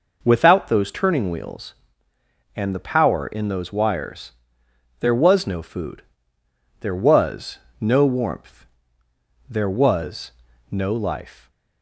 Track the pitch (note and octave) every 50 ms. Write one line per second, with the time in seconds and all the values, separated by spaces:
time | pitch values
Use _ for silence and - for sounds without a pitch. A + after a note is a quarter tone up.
0 | _ _ _ _ - A#2+ A#2+ - - E3 F#3 G3 - - A#2 G#2 G2 - - -
1 | - F#3+ F3+ C#3 G#2 F2+ E2+ C#2 G1+ G1+ G1+ - - - _ _ _ _ _ _
2 | _ _ _ _ _ _ _ _ _ _ _ A2+ G2+ G2 F#2+ F2+ - - - D#3
3 | D#3+ C3+ G2 D#2 C#2 - - G#2+ G#2+ G#2 G2 F#2 F2 - - G#2 G#2+ A2 F#2+ D#2
4 | C#2+ G1+ - - - - _ _ _ _ _ _ _ _ _ _ _ _ _ _
5 | - A#2+ A#2+ A#2+ D3+ F3 G3+ F#3+ F3+ - F2+ E2+ E2 - - F#2+ E2 C#2+ - -
6 | _ _ _ _ _ _ _ _ _ _ _ _ _ _ _ _ - G#2 F#2 F#2
7 | G#2 C#3 D#3 B2+ F2 C#2 G1+ - - - - - _ _ _ _ A2+ G#2+ A#2+ C#3
8 | C#3+ C#3 B2+ B2+ A#2+ F#2 C#2 - _ - _ _ - _ _ _ _ _ _ _
9 | _ _ _ _ _ _ _ _ _ - G#2+ A2 G#2 G2 F#2 A2+ C#3 B2+ G2 E2+
10 | E2 D2+ - - - - _ _ _ _ _ _ _ _ G2+ F#2+ F#2+ G2 A2 A#2+
11 | G#2 F2+ D2+ - - - - - _ _ _ _ _ _ _ _